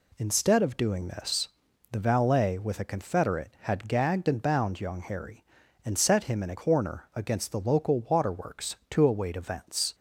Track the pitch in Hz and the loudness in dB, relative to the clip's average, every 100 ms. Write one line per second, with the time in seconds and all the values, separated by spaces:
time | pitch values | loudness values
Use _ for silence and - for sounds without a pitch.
0 | _ - 107 - - 226 165 123 117 95 | _ -8 -2 2 4 4 4 0 -2 -2
1 | 90 - - - - _ _ _ _ 110 | -6 -8 -6 -4 -6 _ _ _ _ -2
2 | 113 123 123 135 101 92 107 - 98 98 | 2 4 4 4 4 0 -4 -6 -6 -6
3 | - 175 113 82 - _ - 101 107 120 | -2 0 2 0 -6 _ -4 -4 0 0
4 | 139 190 165 123 143 151 104 90 95 90 | 2 0 0 0 0 2 0 -2 -6 -6
5 | - 98 - - _ - _ _ - 101 | -8 -8 -8 -16 _ -20 _ _ -6 -2
6 | - 208 - 107 92 90 - 160 92 85 | 2 2 2 -2 -2 -4 2 2 2 -6
7 | - 120 104 110 - 110 104 151 151 135 | -10 -8 -4 -4 -4 -4 0 0 2 -2
8 | 113 165 123 90 - - - - _ - | 2 0 0 -4 -12 -10 -12 -12 _ 4
9 | 143 107 92 90 87 92 _ - - - | 4 4 -4 -4 -6 -8 _ -4 -4 -4